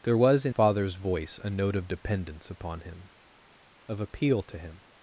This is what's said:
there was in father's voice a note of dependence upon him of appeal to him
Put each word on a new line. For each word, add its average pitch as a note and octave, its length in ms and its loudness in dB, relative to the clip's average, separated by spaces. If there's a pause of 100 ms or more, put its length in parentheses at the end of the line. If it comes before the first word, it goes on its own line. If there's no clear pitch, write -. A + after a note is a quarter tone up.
there A#2 140 4
was C3 280 6
in B2+ 100 -2
father's G2+ 480 4
voice F#2 420 -2
a G#2 100 -6
note G2 260 0
of F2+ 120 -2
dependence F2+ 640 -6
upon F2 300 -10
him F2 300 -16 (760)
of G#2 140 -6
appeal A#2 420 0
to - 160 -12
him E2 220 -14 (220)